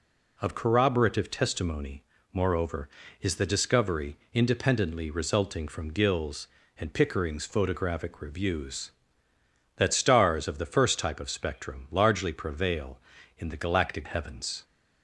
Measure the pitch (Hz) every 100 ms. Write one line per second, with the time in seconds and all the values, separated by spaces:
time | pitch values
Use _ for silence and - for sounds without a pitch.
0 | _ _ _ _ 101 - 117 117 135 120
1 | 110 104 92 - 131 - 90 76 69 71
2 | _ _ _ 95 92 85 82 73 73 -
3 | - - 101 - 92 95 - 123 101 80
4 | 73 73 _ 117 120 120 135 117 87 82
5 | 80 80 78 107 98 82 76 - 78 80
6 | 104 87 76 69 - _ _ - 76 -
7 | 147 101 87 76 - 110 92 90 90 82
8 | 87 - 76 78 98 80 67 - - _
9 | _ _ _ _ _ _ _ - 95 -
10 | - 123 92 80 76 73 82 - 123 -
11 | 85 71 76 - 78 - - 67 65 87
12 | 107 98 92 76 82 73 92 80 67 67
13 | _ - - _ 85 - 87 92 87 -
14 | 73 85 - - - - _ _ _ _